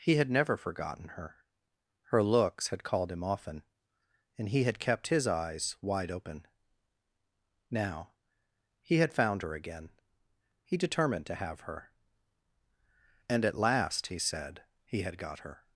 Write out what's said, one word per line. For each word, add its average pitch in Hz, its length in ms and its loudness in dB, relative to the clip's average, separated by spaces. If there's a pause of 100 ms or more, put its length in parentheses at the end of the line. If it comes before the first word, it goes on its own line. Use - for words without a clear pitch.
He 165 140 4
had 143 160 4
never 131 260 4
forgotten 82 520 -6
her; - 360 -14 (640)
her 113 140 6
looks 104 460 4
had 95 140 -4
called 92 280 0
him 87 120 -6
often, 90 380 -4 (720)
and 107 140 -4
he 131 140 4
had 120 160 2
kept - 340 0
his 143 160 2
eyes 82 540 -2
wide 95 280 -2
open. 85 360 -8 (1200)
Now, 98 440 -4 (680)
he - 160 2
had 160 160 4
found 104 300 2
her 80 160 -4
again, 80 340 -10 (760)
he - 140 -4
determined 151 480 0
to - 160 -6
have 82 200 -6
her. - 320 -10 (1300)
And 117 160 2
at 107 220 2
last, 117 420 0
he 90 120 -6
said, 78 420 -6 (240)
he 107 160 -2
had 90 160 -6
got 78 220 -8
her. 71 240 -14 (120)